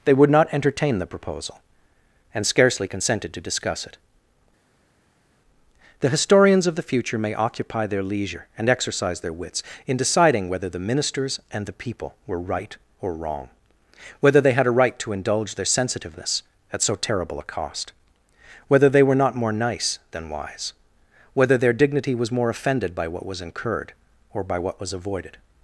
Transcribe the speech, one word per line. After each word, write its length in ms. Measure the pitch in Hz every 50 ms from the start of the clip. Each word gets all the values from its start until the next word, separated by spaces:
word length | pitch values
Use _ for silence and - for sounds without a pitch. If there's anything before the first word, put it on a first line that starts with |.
| _
They 80 | 151 139
would 160 | 131 147 147
not 220 | 151 151 156 -
entertain 460 | - - 147 143 - - 156 147 120
the 80 | 95 87
proposal, 560 | - - 85 - 92 78 78 - - - - _ _ _ _ _ _ _ _ _ _ _ _ _ _ -
and 120 | 113 104
scarcely 400 | - - - 127 127 - - 98
consented 460 | 92 - 98 - - 117 101 - 85 -
to 80 | 87
discuss 440 | 85 92 - - - 98 82 - -
it. 120 | - - _ _ _ _ _ _ _ _ _ _ _ _ _ _ _ _ _ _ _ _ _ _ _ _ _ _ _ _ _ _ _ _ _ _ _ _ _ _ - _ _
The 80 | - 135
historians 580 | 147 151 - - 202 196 196 196 190 190 170
of 100 | 180 160
the 60 | 180
future 360 | - - 135 123 110 - - 110
may 160 | 110 107 104
occupy 520 | - 110 120 - - 120 _ - 113 110
their 160 | 98 101 98
leisure 460 | 98 95 104 101 101 90 82 80 - _ _ -
and 100 | 110 120
exercise 520 | 127 - - 120 - - 107 90 87 -
their 140 | - 87 82
wits 280 | 85 87 78 - - - - - - _
in 100 | - 131
deciding 520 | 123 127 - - 180 175 160 127 107 92 87
whether 220 | 92 90 95 90
the 100 | - 90
Ministers 600 | 92 101 127 147 143 - - 139 135 135 - - _ _
and 140 | - 107 101
the 60 | 104
people 440 | 95 - - 120 107 - - 69 _ _ _
were 140 | - 95 85
right 360 | 90 92 95 90 95 - - _ _ _ _ _
or 140 | - 95 82
wrong; 360 | 80 82 78 76 71 64 64 _ _ _ _ _ _ _ _ _ - - - - _
whether 200 | - 143 139 147
they 140 | 131 139 120
had 120 | 131 131
a 100 | 123 117
right 220 | 127 127 120 - -
to 140 | - 117
indulge 420 | 101 95 87 113 104 110 107 98 -
their 120 | - 95
sensitiveness 760 | - - 131 127 123 - - - 87 80 - - - - - _ _ _ _ _ _
at 100 | - 101
so 140 | - - 107
terrible 420 | - - - 110 95 85 80 80 71
a 60 | -
cost; 480 | - - - 78 71 - - - - _ _ _ _ _ _ _ _ _ _ _ - - - _
whether 240 | _ 143 135 143 139
they 140 | 131 143 139
were 100 | 135 131
not 220 | 135 139 127 117
more 160 | 123 117 110
nice 480 | 107 107 117 120 104 85 - - - - _ _
than 180 | - 82 82 78
wise; 460 | 76 73 71 73 - - - - - _ _ _ _ _ _ _ _ _ _ _ _
whether 220 | 135 131 123 135
their 180 | 123 131 120 120
dignity 420 | 117 147 139 143 143 127 143 127
was 160 | 117 120 107
more 180 | 123 123 120 117
offended 460 | 110 - - 139 135 127 98 90 87
by 100 | 90 82
what 200 | 82 85 87 92
was 140 | 95 95 87
incurred 520 | 90 85 - - - 120 101 76 - - - _ _ _ _ _ _ _ -
or 80 | 107
by 160 | 95 92 95 87
what 220 | 85 92 - _
was 120 | 101 87
avoided. 460 | 98 92 87 101 98 90 87 - - - _ _ _ _